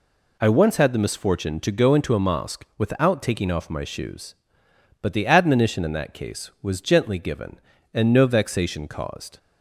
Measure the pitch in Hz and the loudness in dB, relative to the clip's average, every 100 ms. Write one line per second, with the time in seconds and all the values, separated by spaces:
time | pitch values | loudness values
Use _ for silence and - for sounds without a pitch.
0 | _ _ _ _ 110 117 220 - 143 120 | _ _ _ _ 2 6 4 4 2 2
1 | 101 - 101 87 80 78 - 101 123 147 | -2 -2 -2 0 -2 -4 -4 0 2 2
2 | 143 110 95 78 - - - - 107 - | 2 0 0 -2 -4 -14 -18 -8 -6 0
3 | 165 165 - 113 95 85 - 78 71 - | 0 0 -4 -4 -2 -4 -4 -8 -8 -8
4 | 60 50 - _ _ _ _ _ _ _ | -10 -10 -18 _ _ _ _ _ _ _
5 | 104 104 101 170 175 127 113 - 82 78 | -4 -2 4 4 6 4 2 0 -4 -4
6 | 65 - 60 - - _ 98 92 - 170 | -8 -10 -12 -12 -16 _ -6 -6 2 2
7 | 113 92 85 69 50 - _ _ _ - | 2 -6 -6 -8 -10 -16 _ _ _ 0
8 | 113 123 131 113 104 101 87 78 76 - | 4 4 4 2 0 -4 -4 -6 -10 -10
9 | 57 - - - _ _ | -10 -12 -20 -20 _ _